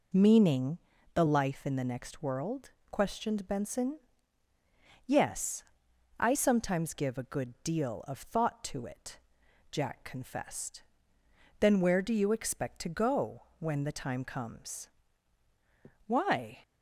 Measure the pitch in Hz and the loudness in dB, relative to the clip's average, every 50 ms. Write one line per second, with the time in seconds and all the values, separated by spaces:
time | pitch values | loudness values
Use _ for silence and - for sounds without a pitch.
0 | _ _ - 185 196 214 220 226 214 165 135 127 127 135 165 - _ _ _ _ | _ _ 4 6 8 10 10 10 8 8 4 2 0 -2 -4 -6 _ _ _ _
1 | _ - _ 170 170 156 147 143 139 135 143 - - 147 135 131 127 127 120 123 | _ -4 _ 2 4 4 4 4 2 0 -2 -4 -4 -4 -2 -2 -2 -2 -4 -6
2 | - - - - - 135 131 131 143 196 262 277 - - _ _ _ _ - - | -8 -12 -14 -8 -6 -4 -4 -4 -4 -6 -8 -10 -12 -20 _ _ _ _ -2 -2
3 | 202 190 - - - 220 214 202 190 - 202 202 208 - - 254 247 262 302 311 | -2 -2 -2 -8 -6 -4 -4 -4 -4 -4 -4 -4 -4 -4 -4 -2 -2 -2 -4 -8
4 | _ _ _ _ _ _ _ _ _ _ _ _ _ _ _ _ _ - - _ | _ _ _ _ _ _ _ _ _ _ _ _ _ _ _ _ _ -20 -20 _
5 | _ - 269 285 175 110 98 - - - - - - _ _ _ _ _ _ _ | _ 2 4 4 4 2 -2 -8 -8 -8 -8 -10 -14 _ _ _ _ _ _ _
6 | _ _ _ - - 233 277 - - 277 247 233 - - 185 165 165 156 - - | _ _ _ 0 2 2 2 2 2 2 2 2 0 0 -2 -2 -2 -4 -4 -4
7 | 151 135 120 - 123 _ - 147 127 123 120 _ _ 165 165 160 143 123 107 87 | -4 -4 -4 -6 -10 _ -6 -6 -6 -6 -10 _ _ -2 0 0 -2 -2 -4 -8
8 | - - 139 - - - - 226 233 - - _ - - - 135 120 - - _ | -8 -10 -12 -12 -12 -4 0 0 0 0 -2 _ -12 -10 -8 -8 -10 -10 -14 _
9 | _ - - - _ _ _ _ _ _ _ _ _ - - 160 139 120 - _ | _ -18 -18 -18 _ _ _ _ _ _ _ _ _ -8 -4 -4 -4 -4 -6 _
10 | _ - - 127 127 - - - - - - - - - - - - _ _ _ | _ -12 -12 -12 -12 -10 -10 -10 -10 -10 -12 -12 -12 -12 -14 -18 -20 _ _ _
11 | _ _ _ _ _ _ _ _ - _ _ _ - 208 208 196 180 180 175 190 | _ _ _ _ _ _ _ _ -20 _ _ _ 4 4 6 6 4 4 4 2
12 | 190 240 226 214 196 202 220 226 - - - _ 127 120 - _ - 175 160 - | 2 0 0 0 2 2 0 -2 -2 -6 -4 _ -6 -8 -8 _ -10 -8 -2 0
13 | 214 254 285 233 127 107 110 117 - _ _ _ 160 160 147 143 143 147 - - | 0 0 2 0 -2 -4 -8 -16 -20 _ _ _ -4 -2 -2 -2 -2 -4 -6 -6
14 | - 147 127 127 131 - - 139 117 110 - - - - - - - _ _ _ | -6 -4 -4 -4 -6 -6 -8 -8 -8 -8 -12 -16 -14 -14 -14 -14 -14 _ _ _
15 | _ _ _ _ _ _ _ _ _ _ _ _ _ _ _ _ _ - _ _ | _ _ _ _ _ _ _ _ _ _ _ _ _ _ _ _ _ -20 _ _
16 | _ - 226 277 370 403 - 123 123 110 - - _ _ _ _ | _ 0 0 0 2 2 0 -2 -2 -10 -14 -20 _ _ _ _